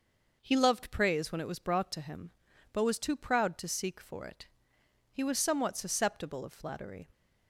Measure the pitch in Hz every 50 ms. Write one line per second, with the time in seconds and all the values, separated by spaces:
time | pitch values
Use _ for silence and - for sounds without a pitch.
0 | _ _ _ _ _ _ _ _ _ - 269 262 254 254 240 - - - - -
1 | 208 196 165 151 160 - - 165 156 110 175 - _ 180 175 185 190 _ - 160
2 | 143 151 156 - 175 170 _ _ _ _ _ - - _ - 208 220 233 220 -
3 | - - 294 - - - 254 240 220 185 160 - - 170 - - - 185 - -
4 | - - - - 65 - - _ - - _ _ _ _ _ _ _ _ _ _
5 | _ _ _ - 269 277 269 - - 330 311 285 254 196 - - - 180 - -
6 | 226 208 - - - 147 151 131 135 - - - - 143 135 156 131 101 95 95
7 | - - _ _ _ _ _ _ _